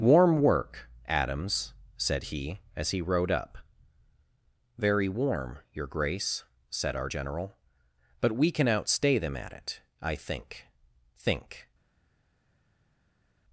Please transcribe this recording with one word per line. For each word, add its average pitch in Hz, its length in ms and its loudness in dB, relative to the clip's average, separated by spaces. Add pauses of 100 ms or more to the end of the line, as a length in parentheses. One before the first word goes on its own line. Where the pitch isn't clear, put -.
"Warm 156 400 8
work, 98 480 2 (160)
Adams," 73 680 -2 (200)
said - 380 -4
he 76 260 -6 (160)
as 82 140 -2
he 92 140 -2
rode 87 260 0
up. 78 300 -4 (1200)
"Very 104 280 2
warm, 95 520 -4 (140)
your 73 120 -6
grace," 76 580 -2 (280)
said 69 240 -4
our 67 120 -4
general. 73 520 -6 (640)
"But 120 100 2
we 131 220 2
can 131 160 2
outstay 113 500 2
them 76 160 -2
at 55 160 -8
it, - 300 -14 (200)
I 78 140 -2
think - 520 -10 (500)
think. - 520 -4 (1800)